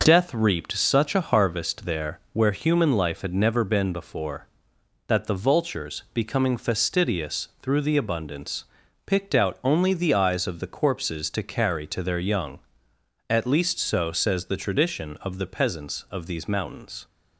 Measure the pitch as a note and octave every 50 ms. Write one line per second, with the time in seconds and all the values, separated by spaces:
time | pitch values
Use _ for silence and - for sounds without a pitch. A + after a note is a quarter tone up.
0 | - D3+ D#3+ F3+ F3 - - A2+ A2 G#2+ F2+ E2+ - - - - - - - C3+
1 | D3+ - - F#3+ E3+ - - A2 G2+ F2+ E2 F2 E2 - - - - F#2 E2 D#2+
2 | D#2 D2+ D#2 - _ _ _ A2+ A2 G#2 G2 - - D#3+ E3+ E3+ E3+ D#3 B2+ G#2
3 | F2+ E2+ E2 - - F2+ F2+ F#2+ G#2 A#2 A2+ A#2+ A2 F#2+ G#2+ G2+ G2 F#2+ F2 E2+
4 | - - - E2+ D#2 D2+ C#2+ C#2+ - _ _ _ _ _ _ _ _ _ _ _
5 | _ - A2+ G#2+ - - G2+ F#2+ G2+ C3 C#3+ E3+ D#3+ - - D#2+ D2 D2+ - -
6 | - _ _ A#2+ A2 - - C3+ C3 C3 B2 A2+ - - A2+ - - - - F#3
7 | F3+ C#3 G2+ E2+ D#2 D2 - - - - _ _ - B2+ C#3 D3 C#3 D3+ D3+ C#3+
8 | A#2 F#2+ F2 E2 D#2+ D2 D2+ C#2+ - - - - - _ _ _ _ _ _ _
9 | _ - G3 G3 G3 - - B2 G#2 F#2+ - - - C3 D3 E3+ F3+ F#3+ F#3+ D#3
10 | F3 E3 A#2+ G2+ F#2+ F#2 F#2 F2+ - G2 F2 F2 F#2+ - - - - C#3+ B2+ -
11 | - - D#2+ D#2 D#2 - - A2+ G2+ - - - A2+ F#2+ F2 D#2 D2+ - - G2+
12 | F2 F2+ F2+ F2 F2+ G2 G#2 F#2+ D#2+ C#2 C#2 - _ _ _ _ _ _ _ _
13 | _ _ _ _ _ _ A#2 A2+ - B2 C#3 E3 F3+ E3+ - - - - - F#2+
14 | E2+ E2 E2 - - A2 F#2+ F2+ F2 _ G2 F2+ - - F#2+ B2+ E3 F3 - -
15 | E2 D2+ D2+ - - - F#2 F#2 F#2+ - - - C#3 A#2+ F2+ D#2+ D2 C#2+ - -
16 | - _ - F#2 E2 F2 F2 E2 - - G#2 G2+ F2 C#2 B1+ B1 A#1 - - -
17 | - _ _ _ _ _ _